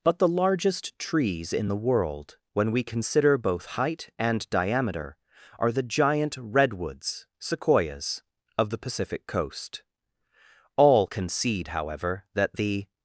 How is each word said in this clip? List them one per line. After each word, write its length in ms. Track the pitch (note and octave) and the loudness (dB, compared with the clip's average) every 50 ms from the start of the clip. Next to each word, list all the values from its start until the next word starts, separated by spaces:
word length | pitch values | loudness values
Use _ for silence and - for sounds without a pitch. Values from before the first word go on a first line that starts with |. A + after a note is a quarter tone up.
| _ | _
But 160 | E3 F3 _ | 0 2 _
the 80 | F#3+ | 2
largest 680 | E3+ E3+ F3+ F3+ F#3+ F#3+ F3 - G3 F#3 - - - _ | 4 4 2 2 2 2 2 0 0 0 -2 -8 -12 _
trees 560 | _ - - - D#3+ C3+ G#2 F2 E2 E2 E2 - | _ -8 0 0 2 2 2 0 -2 -4 -4 -2
in 160 | C#2+ G#2+ | -2 0
the 100 | G2+ G2+ | 0 -2
world, 600 | G#2 A2 B2 B2+ A2 F2+ D#2 D2 D2 D2 - - _ _ _ _ | -2 0 0 2 2 0 0 -4 -8 -12 -16 -20 _ _ _ _
when 180 | G#2 G#2 A2+ | 0 0 2
we 120 | A2 B2+ B2 | 0 -2 -2
consider 540 | - A2+ A#2 A2 - - D3+ C#3+ D3 C#3+ | -2 -4 -4 -4 2 2 4 4 4 4
both 400 | B2+ G#2+ G2 F2+ F2 - - - | 4 2 -2 -2 -2 -6 -8 -4
height 340 | - B2+ D3+ E3 - - - _ | -4 -2 -2 -4 -8 -12 -18 _
and 320 | - A2+ A#2 A2+ A2 - _ | -4 -2 0 0 -2 -2 _
diameter, 680 | - F#2 F2+ G2 A#2 C3 C3 G#2 E2 E2 D2 C#2 C#2+ _ _ _ _ - - - - - | 0 0 0 2 0 0 0 -2 -4 -4 -8 -10 -14 _ _ _ _ -20 -20 -20 -6 -2
are 140 | - A#2 A#2 | -2 0 0
the 100 | C3+ B2+ | -2 -4
giant 540 | A#2 - D3 C#3+ C#3 D3+ D3+ D3+ D3+ - | -2 0 0 2 2 2 0 -2 -2 -4
"redwoods" 920 | C3 B2 G#2+ G#2+ C3+ C#3 C3 G2+ F2 F2 D2 C#2 C2+ - - - - - _ _ | -10 -12 0 4 4 4 4 2 -4 -6 -6 -8 -8 -8 -8 -8 -8 -14 _ _
(Sequoias) 880 | _ - - E3 - - D#3+ C#3+ A2 E2+ D2+ C#2+ D2 - - - - _ _ _ _ _ _ _ | _ -6 -6 -6 -2 2 4 4 4 4 0 -4 -8 -8 -8 -8 -10 _ _ _ _ _ _ _
of 120 | - A2+ G#2 | -2 -2 -2
the 80 | A2+ | -2
Pacific 500 | A2 - B2+ - - G2 - F2 - _ | -8 -6 -8 -4 -4 -4 -4 -6 -10 _
coast. 560 | - - F#2+ D#2 C2+ - - - - - - _ _ _ _ _ _ _ _ _ _ _ _ _ _ _ _ _ _ _ | -4 -2 -2 -2 -2 -6 -12 -12 -12 -14 -18 _ _ _ _ _ _ _ _ _ _ _ _ _ _ _ _ _ _ _
All 280 | - C#3+ D3 C3 A2+ F#2+ | 6 6 8 8 6 4
concede, 640 | - - A2 F#2 E2+ - - - B2+ G#2+ F#2 E2 - | 2 -2 -6 -4 -2 -2 -2 -2 -2 -2 -2 -4 -4
however, 560 | E2 D#2+ D#2 D2+ D#2 D2+ - F2+ F#2 G2 _ _ _ | -6 -6 -4 -6 -6 -4 -4 -4 -4 -4 _ _ _
that 220 | G2+ G2+ - - | -2 -2 0 0
the 320 | - G#2+ G#2 G2+ G2 G2 _ _ _ | -2 -2 -2 -2 -4 -6 _ _ _